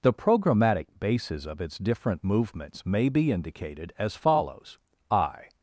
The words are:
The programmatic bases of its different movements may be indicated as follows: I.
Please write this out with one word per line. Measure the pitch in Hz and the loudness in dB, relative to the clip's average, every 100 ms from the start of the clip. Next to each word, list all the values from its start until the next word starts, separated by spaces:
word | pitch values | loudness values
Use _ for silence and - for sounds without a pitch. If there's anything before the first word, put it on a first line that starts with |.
The | 127 | 2
programmatic | - 202 226 185 107 113 92 76 - | 2 2 4 4 4 4 2 -4 -6
bases | 98 117 - 76 | -2 -2 -2 -8
of | 73 78 | -8 -8
its | 85 - | -8 -4
different | 95 117 120 90 | -2 -2 -2 -2
movements | 95 104 113 82 73 - | 0 0 0 -6 -14 -10
may | 92 101 131 | -2 0 2
be | 143 156 | 2 0
indicated | 98 80 - 80 73 87 - | 0 -4 -10 -12 -10 -14 -6
as | 104 | -6
follows: | - 160 156 71 - - - _ _ _ | -2 0 2 -2 -10 -20 -20 _ _ _
I. | 104 76 - - _ | 0 0 -4 -20 _